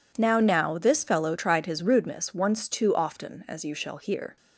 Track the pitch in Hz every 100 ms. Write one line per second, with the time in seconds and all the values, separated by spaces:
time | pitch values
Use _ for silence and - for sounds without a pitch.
0 | _ - 226 226 220 170 156 165 202 302
1 | - 170 160 165 190 165 165 156 175 254
2 | - - - 170 196 214 - - 214 170
3 | 160 - - - - 160 151 151 143 143
4 | - 196 - - _